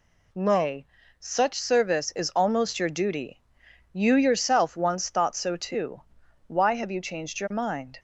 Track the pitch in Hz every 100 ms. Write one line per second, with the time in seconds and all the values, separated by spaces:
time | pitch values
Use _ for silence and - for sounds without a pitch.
0 | _ _ _ 185 196 196 151 139 - _
1 | _ _ - - 269 - - 240 208 156
2 | 151 - 160 175 190 226 226 - 175 156
3 | 202 156 123 - _ _ - _ _ 185
4 | 214 262 269 233 - 254 165 170 175 180
5 | - 185 170 - 185 175 - 175 156 -
6 | _ - - _ _ 165 196 233 208 185
7 | - 165 160 - 202 208 233 147 131 131